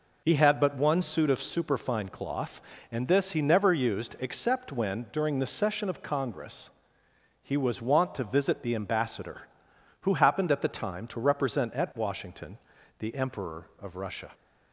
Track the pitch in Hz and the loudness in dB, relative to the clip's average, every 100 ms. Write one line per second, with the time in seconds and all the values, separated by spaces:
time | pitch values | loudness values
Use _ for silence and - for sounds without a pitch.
0 | _ _ - 147 147 139 139 135 147 175 | _ _ 2 6 6 6 2 4 2 4
1 | 180 - 151 127 - - 165 131 - 113 | 2 2 2 2 0 -4 0 -2 0 -2
2 | 98 - 87 78 139 - - - - 117 | -4 -6 -4 -4 -4 -10 -20 -20 -8 -4
3 | 127 190 190 156 147 180 196 165 123 101 | 2 2 2 -2 4 4 4 2 2 0
4 | 117 - 131 - 240 262 - 127 104 101 | -4 -8 -8 -4 -2 -2 -2 -2 -2 -2
5 | 113 156 151 139 131 - 208 - 202 175 | -4 -2 0 0 -2 0 -2 0 -4 -6
6 | - 143 131 82 71 - - _ _ _ | -4 -4 -4 -6 -12 -14 -16 _ _ _
7 | _ _ _ _ _ 139 127 107 117 151 | _ _ _ _ _ 0 2 0 2 4
8 | 180 180 110 131 139 - 120 117 101 113 | 2 -2 0 2 2 -2 0 -2 0 0
9 | 117 - 87 - - _ _ _ _ _ | 0 -4 -10 -12 -16 _ _ _ _ _
10 | 190 156 139 165 180 143 151 - 104 90 | -2 4 4 4 0 0 0 -2 -6 -6
11 | 113 120 131 143 131 147 117 123 156 113 | -8 0 0 2 0 0 -2 -2 -4 -2
12 | 107 95 92 - 78 107 _ _ - _ | -4 -4 -10 -12 -14 -14 _ _ -20 _
13 | 107 135 127 110 90 80 85 _ 98 87 | -6 -4 -4 -4 -6 -8 -14 _ -12 -8
14 | 95 - 76 - _ _ _ | -8 -8 -14 -18 _ _ _